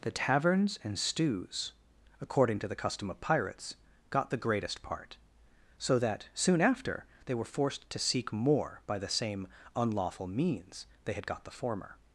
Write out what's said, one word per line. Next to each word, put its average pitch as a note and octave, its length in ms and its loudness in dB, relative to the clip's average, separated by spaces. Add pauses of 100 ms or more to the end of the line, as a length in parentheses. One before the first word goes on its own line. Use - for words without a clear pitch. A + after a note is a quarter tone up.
The A2 100 -4
taverns F3 720 2
and G#2 140 -4
stews, - 760 -2 (460)
according A#2 400 2
to G#2 80 -4
the G2+ 80 -6
custom - 360 -2
of - 100 -10
pirates, A2 540 0 (340)
got - 220 2
the C3+ 60 0
greatest G#2+ 440 0
part; - 360 -8 (600)
so C3 220 2
that, A2 340 -2
soon F3+ 280 4
after, G#3+ 440 2 (200)
they C3 100 -2
were A2+ 140 -2
forced - 440 -2
to C#3+ 60 -6
seek - 320 -2
more A2+ 560 2
by G#2 120 -2
the F#2+ 100 -4
same G2+ 400 -4 (260)
unlawful G#2 540 0
means A2 580 -2 (200)
they - 80 -2
had G2+ 120 -6
got - 200 -6
the - 100 -14
former. A2+ 400 -6 (180)